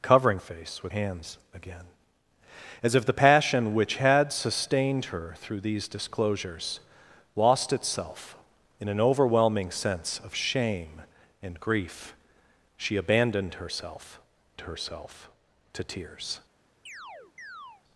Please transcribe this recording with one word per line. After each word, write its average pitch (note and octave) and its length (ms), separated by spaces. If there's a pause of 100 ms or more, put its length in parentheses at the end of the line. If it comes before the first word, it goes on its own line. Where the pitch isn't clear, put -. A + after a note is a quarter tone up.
Covering B2+ 380
face - 440
with F2+ 100
hands F#2 500 (160)
again, F2 320 (960)
as A#2+ 140
if A#2 100
the B2+ 80
passion C#3 640
which G#2+ 220
had C#3 360
sustained C3+ 720
her E2 320
through G#2 220
these G#2 280
disclosures G2 920 (560)
lost A#2+ 360
itself - 680 (420)
in G#2 80
an G2+ 120
overwhelming A2+ 680
sense - 540
of - 100
shame F2 680 (400)
and F2 180
grief, G#2 540 (600)
she - 200
abandoned G2+ 580
herself - 680 (400)
herself - 680 (440)
to F#2 100
tears. - 560 (1600)